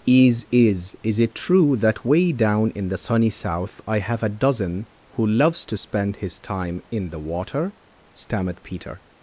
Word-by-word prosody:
"Is 125 Hz, -3 st, +6 dB
is 105 Hz, -7 st, +3 dB
is 110 Hz, +1 st, 0 dB
it 115 Hz, -, +2 dB
true 175 Hz, -7 st, +4 dB
that 110 Hz, 0 st, 0 dB
way 170 Hz, +6 st, +4 dB
down 110 Hz, -3 st, +2 dB
in 100 Hz, -2 st, -5 dB
the 95 Hz, 0 st, -3 dB
Sunny 115 Hz, -1 st, +2 dB
South 90 Hz, 0 st, -4 dB
I 110 Hz, -1 st, 0 dB
have 115 Hz, +3 st, -3 dB
a 110 Hz, -, +1 dB
dozen 105 Hz, -4 st, -1 dB, 0.2 s
who 110 Hz, -3 st, -1 dB
loves 150 Hz, +10 st, +2 dB
to 110 Hz, -, -5 dB
spend 100 Hz, 0 st, -2 dB
his 95 Hz, -3 st, -5 dB
time 90 Hz, -3 st, -5 dB
in 100 Hz, -7 st, -4 dB
the 80 Hz, 0 st, -9 dB
water?" 95 Hz, -, -4 dB, 0.4 s
stammered 90 Hz, -1 st, -5 dB
Peter. 90 Hz, -2 st, -11 dB
110 Hz, 175 wpm, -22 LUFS, 95-120 Hz, 0.4 s, Is